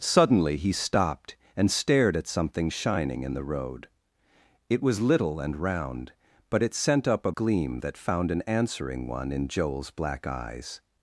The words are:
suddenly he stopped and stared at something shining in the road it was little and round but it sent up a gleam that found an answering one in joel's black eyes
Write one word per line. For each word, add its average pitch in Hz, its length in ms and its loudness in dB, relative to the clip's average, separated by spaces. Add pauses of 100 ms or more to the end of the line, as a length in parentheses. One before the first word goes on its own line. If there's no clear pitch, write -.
suddenly 90 540 6
he 92 140 0
stopped - 640 -2 (200)
and 98 140 4
stared 120 480 2
at 80 100 -4
something 82 440 -2
shining 73 500 -2
in 65 140 -4
the 69 80 -6
road 65 440 -6 (800)
it 123 140 0
was 127 180 2
little 110 400 2
and 73 160 -2
round 76 560 -4 (380)
but 107 140 2
it 117 100 -2
sent 143 340 2
up 113 180 2
a 95 100 2
gleam 80 460 0
that 73 160 -6
found 87 340 0
an 85 160 0
answering 67 640 -2
one 65 240 -4
in 69 160 -2
joel's 69 420 -4
black 71 380 -6
eyes 60 520 -10 (220)